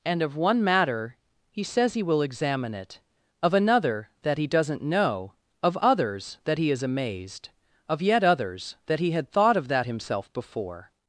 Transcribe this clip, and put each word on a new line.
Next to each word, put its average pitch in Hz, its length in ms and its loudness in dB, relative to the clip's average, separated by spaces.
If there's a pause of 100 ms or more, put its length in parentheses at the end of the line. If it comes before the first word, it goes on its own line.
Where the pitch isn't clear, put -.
And 170 180 -2
of 147 140 -2
one 202 280 2
matter, 139 540 0 (340)
he 208 120 -6
says 240 300 0
he 226 100 -2
will 160 180 2
examine 135 520 -2
it; 95 260 -12 (440)
of 170 100 4
another, 196 560 2 (140)
that 147 140 0
he 151 100 0
doesn't 151 340 2
know; 143 520 -2 (280)
of 175 160 0
others, 143 680 0
that 156 120 0
he 156 140 2
is 131 120 -2
amazed; 120 680 -6 (380)
of 156 140 -2
yet 202 220 2
others, 120 520 0 (120)
that 156 120 0
he 170 120 0
had 160 200 -2
thought 208 260 4
of 139 100 -2
that 127 200 0
himself 113 480 -6
before. 92 580 -10 (160)